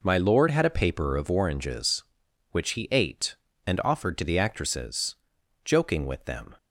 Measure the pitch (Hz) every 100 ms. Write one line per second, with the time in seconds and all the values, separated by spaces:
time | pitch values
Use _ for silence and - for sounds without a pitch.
0 | 95 92 95 120 160 151 160 - 90 -
1 | 73 69 73 90 92 71 67 60 - -
2 | _ _ _ _ _ - - - 113 131
3 | 80 - - - _ _ - 92 - 156
4 | 95 82 78 87 107 - 71 69 58 -
5 | - - _ _ _ _ - 156 165 78
6 | 67 65 - 62 57 - _